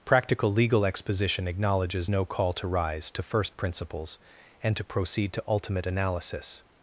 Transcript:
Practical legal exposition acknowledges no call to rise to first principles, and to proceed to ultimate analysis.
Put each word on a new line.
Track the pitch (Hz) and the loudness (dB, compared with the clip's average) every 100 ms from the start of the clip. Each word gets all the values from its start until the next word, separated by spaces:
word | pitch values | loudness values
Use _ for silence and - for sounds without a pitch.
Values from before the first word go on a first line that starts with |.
Practical | - 127 - 123 110 | 6 4 4 0 2
legal | 101 120 117 | 4 4 4
exposition | 98 - - 98 98 - 90 | 4 0 -2 0 0 0 -2
acknowledges | 87 104 95 90 92 87 | 0 2 2 0 -2 0
no | 98 | 0
call | 92 - 92 | 0 0 0
to | 87 92 | 0 -2
rise | 90 82 78 - | 0 0 -2 -4
to | - | -4
first | - 110 98 - | 0 0 0 -2
principles, | 95 - 87 80 80 - - - - - | -2 -2 -4 -6 -6 -8 -12 -20 -20 -4
and | 110 107 | -2 -2
to | |
proceed | 104 104 92 - 101 | -2 -2 0 0 -2
to | - - | -4 -2
ultimate | 107 - 92 92 | -2 0 -2 -2
analysis. | 92 95 87 - - - - - _ | 0 0 0 -4 -4 -6 -6 -10 _